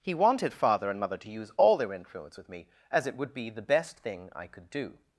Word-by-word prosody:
He 185 - -3
wanted 225 +9 +4
father 100 -2 +2
and 100 0 -4
mother 100 -1 -3
to 110 - -17
use 110 0 -11
all 110 - +8
their 100 - -3
influence 90 -2 -13
with - - -19
me, 85 -3 -15 0.2
as - - +2
it - - -5
would 140 -1 -6
be 120 -4 -8
the 115 -1 -12
best 100 - +1
thing 90 +1 -10
I - - -11
could 85 -3 -22
do. - - -7
105 Hz, 255 wpm, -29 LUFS, 95-125 Hz, 0.2 s, all